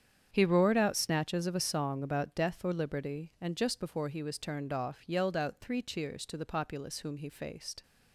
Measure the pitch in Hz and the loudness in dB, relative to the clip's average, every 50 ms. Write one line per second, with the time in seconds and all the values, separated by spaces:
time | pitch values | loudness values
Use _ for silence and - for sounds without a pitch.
0 | _ _ _ _ _ _ - 202 196 170 175 175 180 202 220 226 214 202 - - | _ _ _ _ _ _ 4 6 6 8 8 8 8 8 8 6 4 4 4 0
1 | - - 165 156 156 - - 175 170 185 175 185 - - - 156 143 139 139 135 | 0 2 2 2 2 0 -2 -2 -2 0 0 0 -2 0 0 0 0 0 0 -2
2 | 139 139 147 143 143 147 _ - 160 175 165 - - 180 175 165 156 143 - 143 | -2 0 0 0 0 -2 _ 0 0 0 0 -2 -2 -2 0 0 -2 -2 -2 -4
3 | 135 143 143 147 160 165 _ _ 185 170 170 - 226 247 - _ 190 170 - 165 | -4 -4 -6 -6 -8 -12 _ _ -4 -4 0 0 0 0 0 _ -8 -4 -2 -2
4 | 151 147 143 160 147 147 147 - - - 147 143 143 139 143 131 123 127 143 - | -2 -2 -4 -4 -6 -6 -6 -6 -6 -6 -4 -4 -4 -4 -2 -2 -2 -4 -6 -10
5 | - - 165 180 185 190 175 165 151 143 - _ - - 247 247 240 - - 170 | -8 -2 0 0 0 0 0 0 -2 -2 -4 _ -6 -4 -4 -4 -4 -4 -4 -4
6 | 151 139 - - - - - 151 156 - - 160 147 - 156 139 139 - - - | -4 -4 -6 -10 -10 -10 -8 -8 -8 -4 -4 -4 -4 -4 -6 -8 -8 -8 -8 -6
7 | - 156 147 143 147 147 - - 151 151 - 156 - - - - - _ _ _ | -6 -6 -8 -6 -10 -12 -10 -8 -10 -10 -10 -10 -10 -12 -12 -12 -16 _ _ _
8 | _ _ | _ _